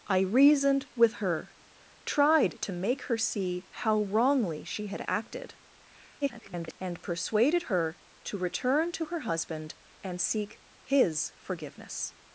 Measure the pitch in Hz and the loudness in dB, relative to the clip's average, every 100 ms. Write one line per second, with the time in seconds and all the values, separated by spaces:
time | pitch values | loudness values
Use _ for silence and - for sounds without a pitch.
0 | - 190 190 233 285 294 277 277 - - | 0 0 4 6 8 6 4 0 -2 2
1 | 233 - 196 160 185 - - - - - | 2 4 -2 -2 -6 -18 -20 -20 -20 -14
2 | - - 285 320 196 - - 175 190 277 | -4 2 4 6 4 0 -6 -4 -2 -2
3 | - 226 - 208 185 180 - - 226 214 | -2 -2 -2 -2 -2 -2 -6 -4 0 0
4 | 202 214 247 285 196 160 180 - 208 196 | 2 2 4 2 0 -4 -6 -8 -6 -6
5 | - 196 226 - - - - - - - | -2 -4 -4 -10 -10 -16 -20 -20 -20 -20
6 | - - 285 214 - 175 165 - 185 175 | -20 -4 -4 -4 -10 -8 -8 -8 -8 -6
7 | - 170 - 214 262 349 - 185 160 - | -6 -6 0 4 4 2 0 0 0 -6
8 | - - - 190 180 - 254 285 339 - | -20 -16 -8 -4 -4 -2 0 0 0 -4
9 | 311 339 233 165 - 156 156 - - - | -4 -4 -2 -4 -4 -6 -8 -14 -20 -12
10 | 190 180 - 214 208 - - - - 277 | -8 -6 -4 -4 -4 -10 -20 -20 0 4
11 | 190 156 - - - 175 147 - - - | 4 2 -8 -12 -8 -8 -8 -12 -14 -10
12 | - - - | -12 -14 -20